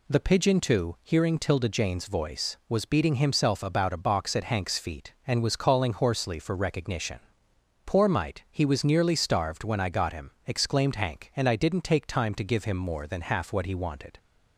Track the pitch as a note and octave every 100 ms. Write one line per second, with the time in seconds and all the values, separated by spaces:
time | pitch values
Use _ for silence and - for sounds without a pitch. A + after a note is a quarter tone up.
0 | - C#3 - F#3 G3 F#3+ - A2 E2+ -
1 | - D#3+ E3 D#3+ - C#3 A#2 - G2+ F2+
2 | - G2 D#2 C#2 - - _ A2+ - D3+
3 | D#3+ B2+ C#3+ - B2+ G2+ G2 G2 F#2+ E2+
4 | G2 G2 - A#2 - A2+ F2+ - - D2
5 | - _ - A#2+ A2+ - - C3 B2+ G#2+
6 | B2+ A2 - D#2+ - F#2 F#2+ - E2+ E2+
7 | - A#1+ _ _ _ _ _ _ - F#3+
8 | G3+ C#3 E2+ - _ - C#3+ C#3 D3 D#3+
9 | E3+ E3 - G2 D#2+ D#2+ G#2 G#2+ F#2 F#2+
10 | E2+ D#2+ C2+ _ - A#2+ - C#3 C#3 A2
11 | F#2 - - - C3+ A2+ D#3+ D#3+ - D#3
12 | - - A2 G2+ F#2+ A2+ A2 F#2 F2+ D#2+
13 | D2+ F#2 - G2+ - G2+ F2 F#2 F2 C#2+
14 | - - _ _ _